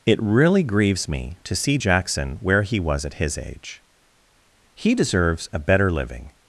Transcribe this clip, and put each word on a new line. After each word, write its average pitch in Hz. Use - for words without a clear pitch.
"It 110
really 147
grieves 101
me 69
to -
see 143
Jackson 90
where 98
he 101
was 76
at 76
his 76
age. -
He 226
deserves 90
a 80
better 95
living. 62